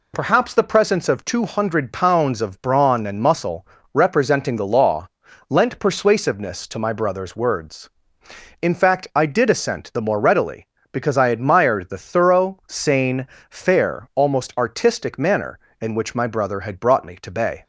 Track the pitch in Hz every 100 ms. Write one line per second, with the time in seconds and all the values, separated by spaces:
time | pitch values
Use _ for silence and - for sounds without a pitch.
0 | _ - 139 233 240 - - 220 214 185
1 | - 131 - 233 202 - 208 160 127 -
2 | 180 175 143 110 107 95 127 131 143 120
3 | 104 101 131 160 98 85 _ _ _ 135
4 | 180 156 127 143 139 117 98 120 117 80
5 | 92 _ _ - _ 147 240 - 202 -
6 | 202 208 - 101 98 90 - 113 110 110
7 | 107 95 92 107 123 95 80 - - _
8 | _ _ - - - _ 175 175 185 185
9 | - 147 156 139 240 175 - 90 - 120
10 | 110 104 135 185 90 - _ _ _ 131
11 | 147 131 127 113 135 175 147 107 90 98
12 | - 175 180 180 185 190 _ - - 135
13 | 131 131 131 - _ - - 180 101 64
14 | - - 143 135 - - 120 - 233 -
15 | 123 117 156 185 69 - _ _ 113 110
16 | 107 120 120 110 98 98 104 95 117 131
17 | - 90 - 95 110 69